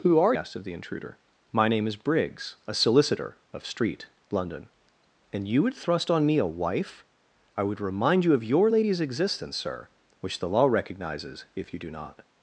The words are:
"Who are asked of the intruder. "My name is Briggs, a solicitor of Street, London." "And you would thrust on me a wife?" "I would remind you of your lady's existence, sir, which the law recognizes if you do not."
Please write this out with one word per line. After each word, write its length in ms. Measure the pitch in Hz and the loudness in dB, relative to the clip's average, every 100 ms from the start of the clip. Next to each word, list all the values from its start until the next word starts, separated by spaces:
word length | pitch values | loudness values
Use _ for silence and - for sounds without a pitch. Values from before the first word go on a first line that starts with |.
"Who 160 | 180 160 | 6 6
are 160 | 190 | 6
asked 220 | 160 82 | 2 -4
of 80 | - | -10
the 100 | 95 | -8
intruder. 460 | 87 - - - - _ _ _ | -10 -8 -8 -10 -16 _ _ _
"My 160 | 113 110 | 2 4
name 200 | 110 110 | 2 0
is 100 | 104 | -4
Briggs, 600 | - 156 78 - - - - | 0 0 0 -6 -14 -14 -10
a 80 | |
solicitor 640 | 107 117 127 143 110 - - _ | 0 4 6 4 -2 -4 -12 _
of 140 | - - | -12 -12
Street, 400 | - 107 - - _ _ | -2 -2 -2 -14 _ _
London." 380 | 101 90 73 - _ _ _ _ _ _ | -4 -4 -8 -14 _ _ _ _ _ _
"And 160 | 104 101 | -6 0
you 140 | 123 | 2
would 120 | 226 | 2
thrust 360 | 254 - 170 - | -2 -2 0 2
on 140 | 165 | 2
me 140 | 147 151 | 4 2
a 80 | 92 | 0
wife?" 580 | 85 87 110 196 - _ _ _ _ _ - | -2 -2 -2 -4 -12 _ _ _ _ _ -4
"I 80 | |
would 160 | 101 101 | -2 -2
remind 440 | 98 95 127 185 | -4 2 4 4
you 80 | 175 | 4
of 100 | 135 | 2
your 260 | 113 143 214 | 2 2 4
lady's 320 | 220 214 180 | 4 2 0
existence, 560 | 151 123 196 - 73 - | -4 -2 -4 -4 -8 -8
sir, 320 | - 62 - _ _ _ | -8 -10 -14 _ _ _
which 200 | 95 - | -10 -6
the 100 | 87 | 0
law 160 | 104 135 | 2 4
recognizes 800 | 107 - 92 85 76 71 - - - | 2 0 -10 -8 -8 -10 -16 -12 -10
if 160 | 95 | -10
you 80 | 87 | -10
do 100 | 82 | -10
not." 340 | 78 71 - _ _ | -12 -14 -16 _ _